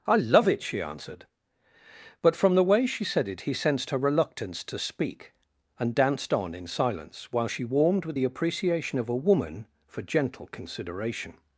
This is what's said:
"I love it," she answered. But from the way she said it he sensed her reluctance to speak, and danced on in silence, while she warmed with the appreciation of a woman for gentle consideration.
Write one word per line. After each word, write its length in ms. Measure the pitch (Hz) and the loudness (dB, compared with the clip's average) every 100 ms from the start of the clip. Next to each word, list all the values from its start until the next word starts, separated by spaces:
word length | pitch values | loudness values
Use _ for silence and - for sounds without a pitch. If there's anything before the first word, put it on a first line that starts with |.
| - | 4
"I 80 | |
love 320 | 220 113 165 196 | 2 6 6 6
it," 160 | 147 | 0
she 180 | - 104 | -2 -4
answered. 460 | 78 76 - 90 - _ _ _ _ _ - - - _ | -4 -8 -12 -14 -18 _ _ _ _ _ -20 -20 -20 _
But 140 | 170 | 2
from 200 | - 196 | 6 4
the 80 | 180 | 6
way 220 | 180 214 | 6 4
she 180 | 254 - | 2 -2
said 240 | 208 170 104 | -2 0 -2
it 140 | 95 | -4
he 120 | - | -4
sensed 380 | 131 156 135 - | 0 0 0 -2
her 60 | 131 | 0
reluctance 640 | 139 147 156 - 98 87 | 2 2 0 -4 -8 -8
to 160 | - - | -10 -8
speak, 520 | - - 135 - - _ _ _ _ _ | -8 -4 -6 -6 -20 _ _ _ _ _
and 160 | 120 | -2
danced 380 | 117 135 135 - | 2 2 2 -2
on 220 | 131 90 | -2 -2
in 120 | 87 87 | -8 -8
silence, 640 | - 127 90 78 - - | -2 0 -2 -10 -16 -4
while 160 | 120 117 | -2 -2
she 180 | - | -4
warmed 400 | 117 135 156 196 | -2 2 2 2
with 100 | 160 | -2
the 120 | 143 | -2
appreciation 760 | 127 131 165 - 180 170 - 135 | -2 0 -4 0 -2 -2 -2 -4
of 100 | 117 | -2
a 80 | 123 | -2
woman 500 | 165 185 82 78 110 _ _ | 2 2 2 -8 -14 _ _
for 160 | - | -12
gentle 440 | 101 156 131 - 82 | -2 -2 -2 -6 -14
consideration. 920 | - 85 - 87 90 113 110 - - _ | -14 -12 -10 -8 -6 -6 -8 -12 -16 _